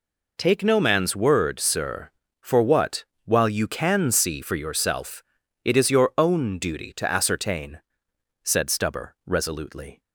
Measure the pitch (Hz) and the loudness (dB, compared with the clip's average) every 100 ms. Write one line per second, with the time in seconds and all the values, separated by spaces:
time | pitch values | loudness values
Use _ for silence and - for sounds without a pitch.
0 | _ _ _ - 165 202 202 220 135 101 | _ _ _ -4 0 2 2 4 4 2
1 | 90 98 120 139 76 69 - 85 71 52 | 0 0 2 4 2 -2 -2 -2 -4 -8
2 | - _ _ _ - 123 117 147 80 - | -14 _ _ _ 0 2 4 2 2 -6
3 | _ _ - 113 113 104 107 - 165 202 | _ _ 2 4 4 0 -4 -2 0 0
4 | 147 - 90 73 - 80 78 73 92 67 | 2 2 0 -4 -6 -4 -4 -2 -2 -2
5 | 65 - _ _ _ _ 120 120 127 135 | -8 -16 _ _ _ _ 0 2 4 4
6 | 127 - 165 175 117 92 90 78 - - | 4 2 2 2 -2 -4 -4 -6 -10 -6
7 | - 92 - 90 - 85 71 73 _ _ | -2 0 0 -2 -2 -6 -8 -16 _ _
8 | _ _ _ _ - - 73 - 85 69 | _ _ _ _ -2 -2 0 -2 -2 -4
9 | - _ - 87 80 76 71 76 71 - | -12 _ -2 -2 -2 -6 -8 -12 -16 -20
10 | _ | _